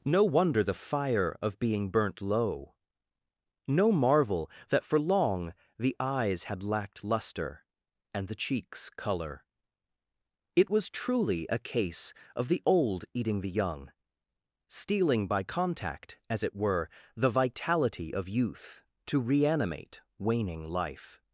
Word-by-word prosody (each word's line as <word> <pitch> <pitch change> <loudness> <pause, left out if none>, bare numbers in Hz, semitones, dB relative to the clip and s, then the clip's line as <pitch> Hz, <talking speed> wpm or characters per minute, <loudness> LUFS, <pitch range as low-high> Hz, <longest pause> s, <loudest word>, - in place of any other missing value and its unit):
No 175 +9 +5
wonder 165 - +4
the - - -1
fire 135 -9 -1
of 105 -2 -2
being 105 -4 0
burnt 105 +1 +1
low; 110 +4 -1 0.9
no 190 +11 +5
marvel 140 - +4 0.2
that - - +3
for 155 - +3
long 150 - +1 0.2
the 130 +3 0
eyes 120 -9 0
had 100 -2 -7
lacked 105 -1 -4
lustre 110 +2 -3 0.5
and 100 -1 -4
the 110 +1 -7
cheeks 130 -6 -1
colour. - - -5 1.1
It 185 +2 +6
was 215 -2 +3
truly 215 - 0
a 115 - +1
case 110 -7 0 0.2
of 120 +1 -2
the 175 - +1
old 120 - +3
eating 110 -5 -1
the 95 -1 -5
young 80 -10 -3 0.8
stealing 160 - +2
by 100 -2 0
contact, 170 - -4
as 110 -2 -1
it - - -2
were, 95 -6 0 0.3
the 130 - +3
vitality 125 - +1
of 95 - -3
youth 115 +2 -3 0.2
to 145 - +1
reanimate 145 - +1 0.2
waning 100 -7 -2
life. 85 -4 -6
115 Hz, 130 wpm, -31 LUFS, 95-145 Hz, 1.1 s, It